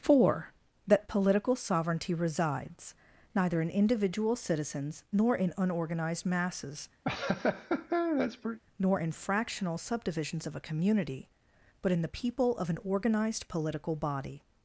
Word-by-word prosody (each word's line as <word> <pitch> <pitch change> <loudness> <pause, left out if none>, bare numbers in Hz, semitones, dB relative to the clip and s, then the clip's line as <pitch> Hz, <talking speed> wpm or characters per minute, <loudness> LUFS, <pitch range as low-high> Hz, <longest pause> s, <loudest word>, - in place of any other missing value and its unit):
Four, 285 -5 +6 0.4
That 205 0 +6
political 205 +4 +3
sovereignty 175 -6 0
resides, 165 -1 -2 0.4
neither 180 -4 +3
in 165 - -1
individual 210 +2 +2
citizens, 150 - -3
nor 225 +5 +5
in 185 -6 0
unorganized 170 -2 -1
masses, 175 -6 -2 1.9
nor 190 -1 +3
in 160 0 -2
fractional 195 -3 -1
subdivisions 165 -9 -4
of 155 - -7
a - - -10
community, 165 -3 0 0.5
but 190 - +2
in 170 -2 +2
the 160 - -5
people 245 0 +1
of 180 -1 -3
an 165 - -1
organized 215 +3 +1
political 155 -1 -3
body. 145 -2 -5
180 Hz, 120 wpm, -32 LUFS, 160-205 Hz, 1.9 s, Four